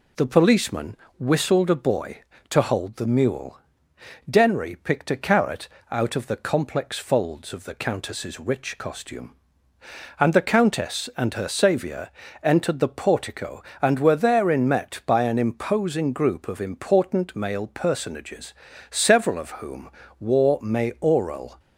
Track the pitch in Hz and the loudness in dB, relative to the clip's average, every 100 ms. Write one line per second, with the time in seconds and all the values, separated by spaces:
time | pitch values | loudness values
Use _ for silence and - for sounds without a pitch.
0 | _ - 131 165 180 220 - 78 76 113 | _ -4 4 6 6 4 2 -6 -8 -14
1 | - _ 123 156 - 185 180 156 135 92 | -20 _ 0 0 4 2 2 0 0 -2
2 | - - _ - _ 156 120 107 95 - | -4 -14 _ -20 _ 0 2 -2 -2 -6
3 | 117 123 127 73 67 - _ _ _ _ | 0 2 2 0 -10 -18 _ _ _ _
4 | - - - 202 233 156 85 87 - 143 | -20 -18 0 4 4 2 -4 -8 -4 -4
5 | - 131 - 196 71 78 - - _ 117 | -2 -6 2 2 2 -6 -12 -20 _ -2
6 | 117 135 - 107 - 156 151 143 - - | -2 -2 -6 -8 -2 -2 0 -6 -6 -12
7 | - 127 85 76 - 95 90 82 - 98 | 0 0 0 -8 -14 -14 -14 -8 -6 -6
8 | - - 90 - 85 135 - - - - | -8 -10 -10 -8 -6 -6 -8 -10 -12 -12
9 | - 62 62 _ _ _ _ _ - - | -14 -14 -16 _ _ _ _ _ -20 -20
10 | - - 147 175 - 226 233 - 85 - | -20 0 4 4 2 4 4 0 -6 -8
11 | - - 120 117 95 - 196 156 85 71 | -10 -4 -4 -2 -6 2 2 2 -4 -10
12 | 87 - - - 156 160 165 147 135 - | -12 -16 -20 -4 2 2 2 0 -2 0
13 | - 165 - - - - - - 135 135 | 0 0 -2 -10 -12 -12 -20 -2 0 4
14 | 151 151 233 240 190 147 127 131 - - | 4 4 4 2 2 2 2 0 -2 -10
15 | - 117 120 117 117 - - 214 190 151 | 0 2 2 2 0 -2 -2 -2 -2 -2
16 | 151 127 147 95 - 95 95 92 - 196 | -4 0 0 0 -10 -8 -8 -8 2 2
17 | 185 190 180 104 101 101 107 - 175 - | 4 -2 -2 -4 -4 -4 -8 -4 -2 -2
18 | - 76 - - - - - - - - | -6 -12 -14 -16 -18 -20 -20 -20 -10 -2
19 | - 226 214 87 73 - 76 67 67 - | 4 4 4 -4 -8 -12 -12 -12 -16 -20
20 | - _ 107 131 135 143 107 117 117 - | -20 _ 2 4 4 2 -2 -2 -2 0
21 | 160 151 87 69 64 - _ | 2 2 0 -8 -12 -18 _